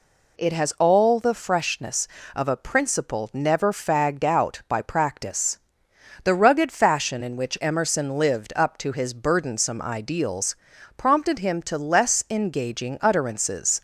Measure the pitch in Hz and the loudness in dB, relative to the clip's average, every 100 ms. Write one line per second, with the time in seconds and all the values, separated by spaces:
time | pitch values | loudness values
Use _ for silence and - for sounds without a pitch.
0 | _ _ _ - 170 165 151 - 170 196 | _ _ _ -4 -2 0 -2 2 6 6
1 | 220 233 240 226 - 175 147 - 117 - | 6 4 0 -2 -2 -2 0 -6 -6 -6
2 | - - - - 135 127 - 262 277 - | -6 -12 -12 -4 -2 -2 0 0 0 -4
3 | - 110 107 131 147 160 202 202 - 151 | -4 -6 -6 -2 0 2 2 0 0 2
4 | 147 143 151 160 95 - - 117 - 165 | 2 0 2 2 2 -4 -4 -4 -2 0
5 | 151 - 98 - - - _ _ _ _ | 0 -2 -8 -4 -4 -6 _ _ _ _
6 | - - 185 180 220 285 320 - 202 147 | -20 -4 0 6 6 6 0 2 2 2
7 | - 123 123 123 127 - 156 160 165 - | -2 -6 -8 -6 -6 -4 -2 -2 -2 -2
8 | 139 139 151 117 107 - 160 - 143 139 | -2 0 2 2 -4 -2 -2 -2 -8 -4
9 | 127 120 151 175 147 110 - 113 98 113 | -6 -2 0 0 -2 -4 -4 -4 -6 -6
10 | 107 170 123 92 - - _ - - - | -6 -4 -2 -2 -6 -8 _ -20 -20 -4
11 | 254 302 320 262 190 170 - 156 147 175 | 2 2 2 -2 -2 -4 -4 -6 2 4
12 | 240 - - 214 208 143 120 117 123 139 | 4 0 -2 -2 -2 -2 -4 -6 -8 0
13 | 214 190 127 107 - 92 - - | 2 2 0 -4 -6 -2 -2 -2